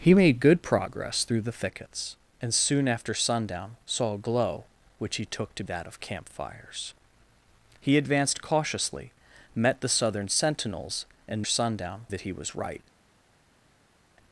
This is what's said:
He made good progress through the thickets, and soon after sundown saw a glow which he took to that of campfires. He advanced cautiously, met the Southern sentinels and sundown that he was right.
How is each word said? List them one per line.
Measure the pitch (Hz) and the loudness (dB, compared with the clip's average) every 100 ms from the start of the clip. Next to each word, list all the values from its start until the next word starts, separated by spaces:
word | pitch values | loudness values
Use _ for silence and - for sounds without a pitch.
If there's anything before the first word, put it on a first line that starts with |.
He | 165 | 10
made | 190 180 120 | 10 8 8
good | 139 175 | 6 6
progress | - 104 92 101 101 - | 4 0 0 -6 -6 -4
through | - 117 | 0 0
the | 113 | -2
thickets, | - 95 - - - - - _ _ | -6 -6 -6 -12 -10 -10 -14 _ _
and | 120 | -2
soon | - - 143 135 | 0 2 2 2
after | 113 - | 0 -2
sundown | 107 - 117 104 90 98 117 | -2 0 0 -2 -6 -10 -16
saw | - - 120 | -6 -2 0
a | 101 | 0
glow | 113 120 104 78 - _ _ _ | 0 2 0 -2 -12 _ _ _
which | 113 - | -6 -4
he | |
took | 104 - 107 | -6 -6 -8
to | - | -8
that | 95 87 80 | -8 -8 -8
of | - | -14
campfires. | - 92 - - 62 - - - - - _ _ _ _ _ _ _ - | -10 -10 -10 -12 -12 -12 -14 -12 -12 -16 _ _ _ _ _ _ _ -6
He | - 139 | 2 2
advanced | 135 143 139 - | 4 0 0 -4
cautiously, | - 156 156 - - 71 - _ _ - - 113 | 0 0 0 -4 -6 -8 -14 _ _ -20 -8 0
met | 120 131 | 2 2
the | 127 | -2
Southern | - 113 101 98 | 0 0 -2 -2
sentinels | - 156 151 110 85 69 - - _ - | 0 0 0 -6 -6 -8 -10 -10 _ -8
and | 110 | -4
sundown | 98 - 117 104 87 98 117 | -2 0 0 -2 -6 -10 -8
that | 98 | -6
he | 98 | -6
was | 87 - | -6 -8
right. | - 92 - _ _ _ _ _ _ _ _ _ _ _ _ _ _ _ | -6 -6 -8 _ _ _ _ _ _ _ _ _ _ _ _ _ _ _